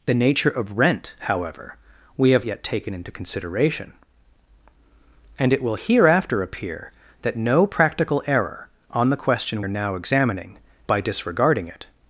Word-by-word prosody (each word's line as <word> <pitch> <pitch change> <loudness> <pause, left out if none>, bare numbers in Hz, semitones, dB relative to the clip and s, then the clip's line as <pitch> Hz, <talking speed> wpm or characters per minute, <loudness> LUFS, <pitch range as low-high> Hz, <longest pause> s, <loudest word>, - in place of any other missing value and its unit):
The 125 - +2
nature 135 +4 +3
of 110 -7 -6
rent, - - +2
however, - - -5 0.4
we 130 -1 +5
have 125 -1 +4
yet 105 -3 -6
taken 110 -1 -4
into 90 -2 -11
consideration; - - -3 1.5
and 130 0 +2
it 135 - +2
will 110 -3 -2
hereafter 185 - +4
appear 95 +1 -9 0.3
that - - -2
no 125 - +4
practical 160 -5 +1
error, 140 -2 -1 0.2
on 120 +2 +2
the 140 - +2
question 115 -5 -1
are 100 - -5
now 100 -1 -3
examining, 115 -2 0 0.3
by - - +2
disregarding - - 0
it. - - -16
125 Hz, 145 wpm, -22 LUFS, 105-140 Hz, 1.5 s, we